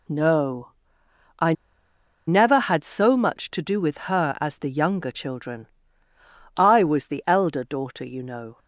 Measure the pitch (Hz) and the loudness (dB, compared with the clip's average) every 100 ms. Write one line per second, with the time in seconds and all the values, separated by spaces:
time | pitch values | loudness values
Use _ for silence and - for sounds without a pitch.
0 | - 151 156 160 139 123 - _ _ _ | -8 0 2 2 0 -6 -12 _ _ _
1 | _ _ _ _ 165 160 _ _ _ _ | _ _ _ _ 0 0 _ _ _ _
2 | _ _ - 185 233 277 - 165 - - | _ _ 0 2 4 4 2 -2 -2 2
3 | 214 262 196 - - - 160 208 165 - | 2 4 0 -4 -8 -8 -4 -2 -2 -4
4 | - 190 151 - 151 - 143 135 160 196 | -4 0 0 -2 -6 -6 -6 -2 -2 -2
5 | 139 - 143 127 - 117 113 _ _ _ | -6 -8 -10 -10 -12 -14 -16 _ _ _
6 | _ _ _ _ - - 190 233 170 147 | _ _ _ _ -12 4 6 6 4 0
7 | - 139 - 185 180 139 120 139 131 - | -2 -4 0 2 2 -4 -6 -6 -8 -10
8 | 131 127 127 120 113 - | -12 -10 -10 -12 -14 -18